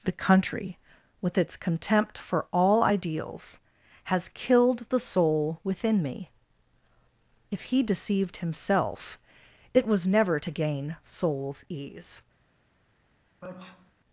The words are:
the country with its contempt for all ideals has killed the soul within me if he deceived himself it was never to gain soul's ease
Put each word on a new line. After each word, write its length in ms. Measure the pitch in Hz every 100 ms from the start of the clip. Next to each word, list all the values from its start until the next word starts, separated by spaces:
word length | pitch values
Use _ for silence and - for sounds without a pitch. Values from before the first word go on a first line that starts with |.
the 80 | -
country 680 | - - 190 - - 196 - _ _ _ _
with 160 | 180 190
its 180 | 165
contempt 600 | - - 165 - 214 220 -
for 300 | - 170 -
all 320 | 180 185 220
ideals 760 | 226 202 170 156 - - - - _ _ _ -
has 240 | - 185 -
killed 600 | - - 247 247 240 233
the 100 | 254
soul 600 | - 190 165 156 151 160
within 380 | 190 190 220 214
me 280 | 143 - - _ _ _ _ _ _ _ _ _ _ _ _
if 120 | 202
he 200 | - 254
deceived 540 | 240 185 - 196 190 -
himself 840 | 170 160 - 196 110 - - - _ - - _ _
it 120 | 254
was 220 | 220 208 175
never 320 | 208 190 151
to 140 | 165
gain 480 | 156 151 143 143 165
soul's 600 | - - 175 139 139 139 -
ease 540 | 151 139 - - - _ _ _ _ _ _ _ _ _ _ _ _ 185 180 - - _ _ _